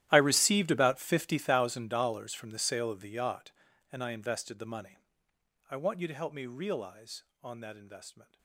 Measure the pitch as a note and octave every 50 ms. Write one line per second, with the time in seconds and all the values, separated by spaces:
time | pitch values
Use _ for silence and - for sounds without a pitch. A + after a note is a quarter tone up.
0 | _ _ D#3 D3 C#3 C#3+ C3 - - - G#3 G3+ G3 D#3 D#3 C3 C3+ B2+ C#3 -
1 | - - E3+ D#3+ - - D#3+ C#3+ - - C3+ B2+ B2 A#2+ - B2+ A#2 G#2+ A#2+ A#2
2 | B2 A#2+ A2 G#2 G#2 A2 - - - A2+ G#2+ G#2+ - - C3 A#2+ A#2+ A2+ G#2+ F#2
3 | G2+ G2+ G#2+ A#2 B2 B2 G2 - _ - _ _ _ _ _ _ _ _ - C3
4 | B2+ A#2+ A#2 A2 G#2 A#2+ A2+ - - - A#2 G#2 A2 A2 A2+ A2 G2+ F#2 - _
5 | _ _ _ _ _ _ _ _ _ _ _ _ _ _ C#3 C3+ D3+ G3 A3+ F3+
6 | F3 D#3+ D3 C3+ E3 D3 D3+ C#3+ C3 B2 A#2+ C3+ F3+ G#3 F#3 B2+ G2+ F#2 F#2+ G#2+
7 | A2+ A#2 - - _ _ _ _ - B2 A#2+ A#2 A2+ G#2+ G#2+ G#2 G#2 G2 G2+ F#2+
8 | - - _ A2 G#2+ _ _ _